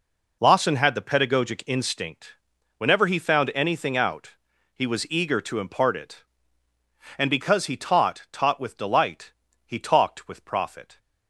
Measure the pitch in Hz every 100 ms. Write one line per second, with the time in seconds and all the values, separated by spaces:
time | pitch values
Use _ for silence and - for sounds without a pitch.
0 | _ _ _ _ 127 185 - 139 143 113
1 | - 143 131 131 117 110 - 131 120 -
2 | 85 - - - _ _ _ _ 117 196
3 | 196 180 - 151 135 139 156 170 143 127
4 | 110 78 - _ _ _ _ _ 127 113
5 | - 165 170 117 - 113 95 - 131 87
6 | 73 - _ _ _ _ _ _ _ _
7 | - - 139 135 - 196 - 127 - 180
8 | 101 - - - 139 139 123 - 101 127
9 | 131 78 - _ _ _ _ 120 - 156
10 | 104 - - 95 - 101 87 - - -
11 | _ _